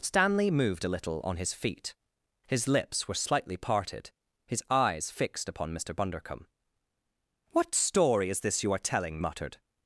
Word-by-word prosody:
Stanley 200 +1 +4
moved 120 - +1
a 90 - -1
little 85 -3 -4
on 95 -2 -3
his 90 -1 -1
feet. - - -5 0.5
His 130 -2 0
lips 140 +1 +1
were - - -4
slightly 90 - 0
parted, 100 0 -3 0.4
his 120 -1 -2
eyes 130 -12 +2
fixed - - -3
upon 80 +2 -6
Mister 85 0 -6
Bundercombe. 90 -6 -6 1.0
"What 340 +1 +2
story 160 - +4
is 95 - 0
this 105 0 0
you 105 - +1
are 95 0 -1
telling 80 -3 -2
muttered. 80 -2 -6
100 Hz, 160 wpm, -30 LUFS, 90-135 Hz, 1.0 s, Stanley